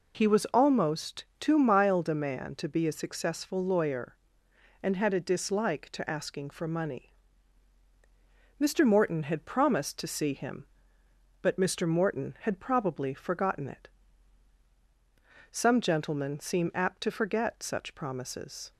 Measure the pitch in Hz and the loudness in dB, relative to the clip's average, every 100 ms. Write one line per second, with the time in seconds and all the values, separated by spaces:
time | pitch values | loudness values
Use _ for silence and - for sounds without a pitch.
0 | _ - 214 208 - - 285 254 156 156 | _ 0 4 4 4 4 6 4 2 0
1 | - - - _ - 311 254 196 202 185 | -8 -14 -18 _ 2 4 6 6 6 4
2 | 160 151 143 131 - 139 160 160 160 147 | 0 -2 -2 -4 -8 -8 -4 0 -2 -2
3 | 165 - 170 160 - 190 185 180 156 127 | -8 -4 -4 -4 -6 -4 0 0 0 -2
4 | - _ _ _ _ _ _ _ 190 185 | -6 _ _ _ _ _ _ _ -2 0
5 | 214 190 180 180 - 196 220 147 - - | 0 0 0 -2 0 -2 0 -4 -8 -8
6 | - 151 - - 143 - 160 165 156 127 | -6 -6 -8 -10 -12 -8 -6 -4 -4 -8
7 | _ _ _ _ _ _ _ _ _ _ | _ _ _ _ _ _ _ _ _ _
8 | _ _ _ _ _ _ 294 - 262 202 | _ _ _ _ _ _ 0 4 6 6
9 | 220 165 143 156 - 254 294 170 143 - | 4 0 -2 -4 -2 2 2 2 -2 -8
10 | 165 - 151 135 135 - - _ _ _ | -8 -2 -2 -2 -8 -10 -16 _ _ _
11 | _ _ _ _ 185 - 185 - 170 165 | _ _ _ _ -4 0 -2 0 0 2
12 | 190 135 135 - 233 196 - 254 202 147 | 2 0 -8 -6 -6 -6 -2 0 0 -4
13 | 139 139 - 175 190 - 139 - - _ | -6 -6 -6 -2 -2 -2 -8 -10 -20 _
14 | _ _ _ _ _ _ _ _ _ _ | _ _ _ _ _ _ _ _ _ _
15 | _ _ _ - - - 233 247 - 156 | _ _ _ -20 -14 2 4 4 4 0
16 | 151 147 139 147 - 180 170 - 185 _ | 0 -4 -4 -6 -2 0 0 0 -2 _
17 | 220 - 208 220 233 - - 127 - - | -6 -2 -2 0 -2 -6 -8 -8 -8 -10
18 | 139 127 127 - 143 - - | -8 -8 -8 -10 -12 -14 -16